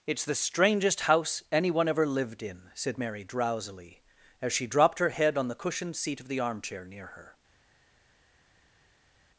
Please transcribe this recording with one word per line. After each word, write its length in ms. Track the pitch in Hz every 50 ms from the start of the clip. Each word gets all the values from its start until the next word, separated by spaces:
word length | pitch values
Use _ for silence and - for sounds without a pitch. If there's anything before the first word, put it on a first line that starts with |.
| _
"It's 180 | - 147 - -
the 100 | 147 139
strangest 640 | - - - - 170 180 208 214 202 185 196 175 -
house 420 | - - 156 165 160 - - - - _
anyone 360 | 156 156 180 185 165 160 165
ever 200 | 160 156 156 156
lived 340 | 147 135 135 131 113 113 104
in," 300 | 113 101 90 90 92 92 -
said 260 | - - 135 113
Mary 280 | 127 123 117 107 104 98
drowsily, 760 | 92 123 123 120 117 117 110 101 104 95 92 87 85 - _ _ _ _ _ _ - _ _
as 120 | 131 123
she 140 | - - 131
dropped 320 | 113 117 147 151 170 - -
her 100 | 180 160
head 280 | 120 160 156 156 147
on 120 | 139 131 123
the 60 | 117
cushioned 420 | - - 180 156 - 180 175 160
seat 240 | - - 156 143 -
of 80 | 131
the 120 | 131 139 131
armchair 460 | 123 120 113 107 - - 107 92 92
near 220 | 92 95 101 95
her. 300 | 87 - 85 85 - - _ _ _ _ _ _ _ _ _ _ _ _ _ _ _ _ _ _ _ _ _ _ _ _ _ _ _ _ _ _ _ _ _ _ _ _ _ _ _ _